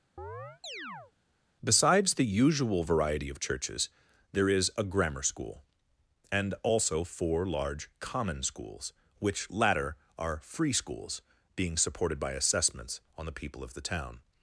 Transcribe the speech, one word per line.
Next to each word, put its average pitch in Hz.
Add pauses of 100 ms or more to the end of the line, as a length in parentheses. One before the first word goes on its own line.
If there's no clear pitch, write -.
(1600)
Besides 170
the 143
usual 117
variety 76
of 67
churches, - (420)
there 98
is 95
a 113
grammar 87
school, - (680)
and 98 (100)
also 107
four 82
large 73 (120)
common 90
schools, - (280)
which -
latter 78 (220)
are 80
free -
schools, - (320)
being 85
supported 80
by 69
assessments 67 (140)
on 80
the 76
people 69
of 65
the 71
town. 64 (180)